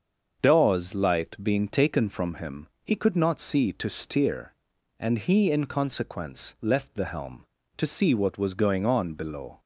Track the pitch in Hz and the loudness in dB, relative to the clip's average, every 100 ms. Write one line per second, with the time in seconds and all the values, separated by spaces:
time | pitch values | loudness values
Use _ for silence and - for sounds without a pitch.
0 | _ _ _ _ 131 165 127 92 90 101 | _ _ _ _ 4 6 6 4 0 0
1 | 95 87 82 - 101 104 104 - 147 147 | 2 2 -2 -6 -2 0 0 2 2 2
2 | 107 - 87 82 78 71 76 _ - 214 | -2 -2 -6 -4 -10 -10 -16 _ -6 0
3 | 220 170 160 156 - 143 113 - 107 - | 2 2 0 0 0 0 0 -2 -4 -2
4 | - 143 135 65 58 _ _ _ _ _ | -2 0 0 -2 -10 _ _ _ _ _
5 | 113 113 131 202 196 147 143 - 139 - | -2 -2 2 2 4 0 -2 -4 -2 -4
6 | 117 - 78 - - - 110 135 - - | -6 -6 -8 -6 -8 -4 0 0 -2 -6
7 | 87 82 69 60 - _ _ - - - | -6 -6 -8 -14 -20 _ _ -4 -2 2
8 | 190 113 98 - 98 95 104 95 104 127 | 2 4 0 0 -4 0 0 2 0 0
9 | 87 78 80 73 64 - | -2 -6 -8 -8 -10 -14